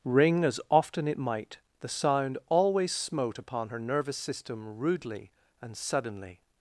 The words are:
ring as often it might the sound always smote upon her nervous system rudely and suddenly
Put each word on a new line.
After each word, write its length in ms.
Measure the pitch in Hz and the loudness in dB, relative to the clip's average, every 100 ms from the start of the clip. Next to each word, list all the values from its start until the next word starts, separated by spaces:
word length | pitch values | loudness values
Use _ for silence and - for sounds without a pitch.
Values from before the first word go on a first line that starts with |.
ring 400 | 131 127 156 170 | 4 6 6 6
as 160 | 160 117 - | 2 0 4
often 380 | 151 - - 151 | 4 4 -4 -2
it 120 | 143 | -2
might 400 | 127 110 - - _ _ | -2 -4 -6 -18 _ _
the 60 | - | -10
sound 500 | - 151 139 135 131 _ | 0 2 2 0 -4 _
always 460 | 170 196 196 180 | 4 4 2 0
smote 440 | - - 156 120 107 | -4 -4 -2 -2 -4
upon 320 | - 120 110 | -8 -6 -4
her 120 | 117 | -6
nervous 380 | 117 143 139 135 | -2 -2 -2 -6
system 640 | - 135 - 113 110 107 | -6 -8 -8 -10 -10 -4
rudely 520 | 143 180 123 104 104 _ _ _ | -2 -2 -4 -10 -12 _ _ _
and 140 | 120 110 | -14 -10
suddenly 640 | - 139 120 101 95 90 _ _ | -2 -2 -2 -10 -12 -16 _ _